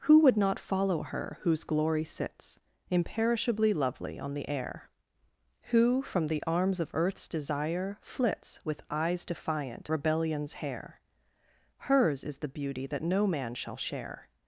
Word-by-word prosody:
Who 305 0 +11
would 265 -7 +7
not 195 -2 +3
follow 190 -3 0
her 150 - -6
whose 165 -2 +2
glory 155 0 +1
sits, 155 - -7 0.3
Imperishably 220 +4 +2
lovely 130 -6 -2
on 140 0 -5
the 145 -1 -5
air? 140 -3 -5 0.8
Who, 240 +3 +5
from 180 - -1
the 155 -1 -1
arms 180 +3 +2
of 165 - -1
Earth's 175 +5 0
desire, 160 +6 -2
flits 240 -5 -2
With 155 -1 -4
eyes 165 +4 0
defiant 155 -6 -4
rebellions 155 -1 0
hair? - - -7 0.8
Hers 245 - +3
is 145 -2 -6
the 150 - -4
beauty 140 -1 -5
that - - -4
no 190 +5 +2
man 135 -9 -1
shall - - -6
share. - - -6
160 Hz, 145 wpm, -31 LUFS, 150-195 Hz, 0.8 s, Who